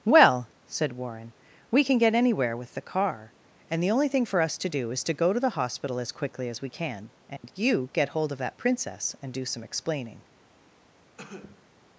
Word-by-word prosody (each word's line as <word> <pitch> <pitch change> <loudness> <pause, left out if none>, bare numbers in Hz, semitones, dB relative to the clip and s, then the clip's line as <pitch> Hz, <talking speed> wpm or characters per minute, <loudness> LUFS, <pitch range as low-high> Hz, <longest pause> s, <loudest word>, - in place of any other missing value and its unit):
"Well," 210 - +8 0.2
said 150 -5 -2
Warren, 115 -2 -10 0.4
"we 270 +5 +6
can 265 -1 +3
get 230 -1 +5
anywhere 215 - +3
with 120 0 -12
the - - -6
car, 165 - -3 0.4
and 165 +1 -1
the 190 - +2
only 275 +6 +3
thing 270 -3 +1
for 190 -6 +1
us 160 -1 0
to 185 - -3
do 135 -8 -3
is 125 +2 -2
to 165 - 0
go 170 +4 +3
to 230 - +1
the 260 0 +1
hospital 125 - -3
as 120 -1 -4
quickly 130 -3 -6
as 120 - -8
we 135 - -6
can, 120 -7 -7 0.2
and 140 - -14
you 195 - +1
get 145 -4 +1
hold 155 0 -2
of 140 - -6
that 125 -1 -5
Princess, 250 +1 -1
and 130 -2 -10
do 130 0 -4
some 125 -2 -4
explaining. 125 +1 -5
145 Hz, 200 wpm, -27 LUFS, 125-210 Hz, 0.4 s, Well